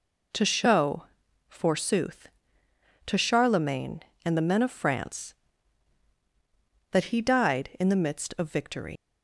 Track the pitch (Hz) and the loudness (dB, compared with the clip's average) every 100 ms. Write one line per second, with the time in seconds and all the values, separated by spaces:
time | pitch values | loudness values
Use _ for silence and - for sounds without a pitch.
0 | _ _ _ - 208 - 233 196 143 165 | _ _ _ -2 0 2 4 4 2 -4
1 | - _ _ _ _ - 170 156 - 202 | -12 _ _ _ _ -2 -2 0 0 0
2 | - - - _ _ _ _ _ _ _ | -2 -8 -20 _ _ _ _ _ _ _
3 | - 196 - 233 247 196 147 131 131 - | -4 -2 2 2 4 2 0 -4 -6 -12
4 | - _ 170 160 160 202 254 - 151 120 | -16 _ -2 0 2 2 0 0 -2 -2
5 | - - - _ _ _ _ _ _ _ | -6 -12 -16 _ _ _ _ _ _ _
6 | _ _ _ _ _ _ _ _ _ 190 | _ _ _ _ _ _ _ _ _ 0
7 | - 233 233 254 196 131 - - 185 196 | 2 -2 2 2 2 0 -4 0 2 2
8 | 156 151 - - 165 151 - 139 76 - | 0 -4 -10 -6 -4 -4 -4 -10 -10 -12
9 | _ _ | _ _